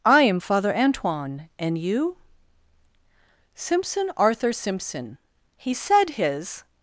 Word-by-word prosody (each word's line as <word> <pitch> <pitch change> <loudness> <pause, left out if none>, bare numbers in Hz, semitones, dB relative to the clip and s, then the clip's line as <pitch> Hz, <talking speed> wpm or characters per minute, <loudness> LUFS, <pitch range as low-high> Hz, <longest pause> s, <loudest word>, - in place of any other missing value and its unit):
I 290 +2 +9
am 195 -9 +4
Father 200 +2 0
Antoine. 160 - -1
And 165 0 -2
you?" 240 - -2 1.4
"Simpson 380 +2 -1
Arthur 225 +3 +3
Simpson." 190 - -5 0.4
He 255 -1 -4
said 400 +7 +4
his 150 - -3
205 Hz, 105 wpm, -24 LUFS, 165-275 Hz, 1.4 s, I